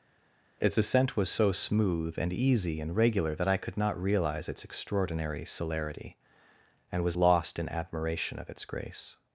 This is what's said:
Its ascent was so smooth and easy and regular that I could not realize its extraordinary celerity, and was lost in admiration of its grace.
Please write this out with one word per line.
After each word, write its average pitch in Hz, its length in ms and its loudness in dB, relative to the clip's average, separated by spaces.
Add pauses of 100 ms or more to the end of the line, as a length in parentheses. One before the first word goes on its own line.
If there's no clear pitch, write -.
(600)
Its 104 160 2
ascent 127 380 4
was 98 140 2
so 104 240 4
smooth 87 680 2
and 87 140 0
easy 98 480 2
and 80 140 -4
regular 101 380 2
that 87 140 -2
I 95 100 2
could - 200 -6
not 104 240 -2
realize 87 480 0
its - 160 -8
extraordinary 80 800 -4
celerity, 80 720 -4 (760)
and 90 120 0
was 87 140 0
lost 87 440 4
in 82 100 -2
admiration 82 720 -4
of 73 80 -10
its - 160 -10
grace. - 540 -8 (160)